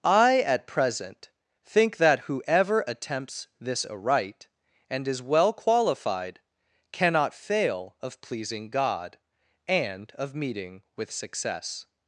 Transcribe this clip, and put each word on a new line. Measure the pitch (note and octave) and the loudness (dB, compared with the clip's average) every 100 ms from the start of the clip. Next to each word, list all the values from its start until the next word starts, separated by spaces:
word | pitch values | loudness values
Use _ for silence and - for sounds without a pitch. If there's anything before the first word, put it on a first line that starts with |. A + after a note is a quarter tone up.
"I | E3+ G3+ A#3+ C4 | 4 6 6 4
at | C#3 B2+ | 2 -2
present | - - C3 - F#2+ - - _ _ _ | 0 0 0 0 -10 -14 -20 _ _ _
think | _ G#3+ A3+ - | _ 2 2 6
that | D#3+ C3+ | 6 6
whoever | - C3+ - E3+ F#3+ G#3+ B2 | 0 -4 2 2 4 0 0
attempts | A#2+ - C3+ C3+ - - _ | -8 -6 -8 -8 -14 -16 _
this | A#2 A#2+ | -6 -6
aright, | - G#2 G#2+ C3+ G2 - - _ _ _ _ | -6 -4 2 2 0 -10 -20 _ _ _ _
and | C3 C3+ | -6 -4
is | B2+ | -6
well | B2+ D#3 F#3+ | 0 2 2
qualified, | A3 - A#3 A3 C3+ - F#2 F#2 - _ _ _ _ _ | 2 2 2 2 -2 -4 -4 -6 -12 _ _ _ _ _
cannot | - F3 E3 C3+ | 0 2 2 0
fail | - - G#3+ F3 F#2 F#2 _ | -4 -4 0 0 -2 -8 _
of | C3 - | -12 -12
pleasing | - A#2 G#2+ A2 G#2+ | -10 -8 -6 -10 -6
God, | B2+ C3 F#2 F2 _ _ _ _ _ - | -2 -2 -2 -8 _ _ _ _ _ -2
and | F#3 A2+ F#2+ G#2+ | 0 0 -8 -14
of | - C#3 | -8 -8
meeting | C#3+ C#3+ G#2 F2+ F#2+ _ | -4 -4 -6 -10 -14 _
with | - A2 | -12 -10
success. | - G#2 - A#2 E2+ - - - _ | -8 -10 -8 -6 -6 -8 -14 -16 _